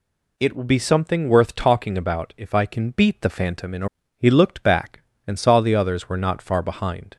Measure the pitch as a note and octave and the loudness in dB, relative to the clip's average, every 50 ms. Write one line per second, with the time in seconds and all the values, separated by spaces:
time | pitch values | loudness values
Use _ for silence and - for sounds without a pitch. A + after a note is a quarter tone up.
0 | _ _ _ _ _ _ _ _ B2+ C#3 - C3 B2 B2 C3 B2 - - D#3 D#3 | _ _ _ _ _ _ _ _ -2 -2 -2 -4 -2 0 0 0 2 0 0 0
1 | D#3+ - E3+ E3+ D#3+ B2+ A#2 A#2 A#2 - - - - B2+ A#2+ A#2 - G#2+ G2 F#2 | 0 -2 -4 -4 0 4 4 4 4 4 -2 -2 0 0 0 0 -2 -6 -6 -4
2 | F2 F2+ E2+ E2 E2 _ - - G#2 - - G#2 G2+ - - A#2 A2 A#2 B2 - | -4 -4 -4 -4 -8 _ -14 -18 -10 -2 -2 -2 -2 -2 -4 -6 -6 -4 2 2
3 | G#3 G#3+ - _ - G2 - - G2 F2 F2 - - F2+ F#2 F2+ F#2+ G2+ _ _ | 2 2 2 _ -4 -4 -2 -2 -4 -4 -4 -8 -10 -10 -8 -8 -8 -8 _ _
4 | _ _ _ _ - B2 B2 C#3+ F#3 - _ - _ G#2+ F2+ E2 - - - _ | _ _ _ _ 2 4 4 4 2 2 _ -2 _ 2 2 2 -2 -10 -20 _
5 | _ _ _ _ _ - G#2 - - B2+ A#2 A#2 A2+ A2+ G#2+ G#2+ G2 F#2 F2+ F2 | _ _ _ _ _ -10 -10 -2 2 4 4 4 4 2 0 0 0 -2 -4 -6
6 | - - F#2 F#2 F#2+ F#2 F2+ - - - F#2+ F2+ E2+ F2+ - - G2 F#2 F2 F2+ | -6 -6 -6 -4 -2 -4 -4 -6 -6 -4 -4 -2 -2 -4 -8 -6 -6 -8 -8 -8
7 | - - - | -14 -20 -20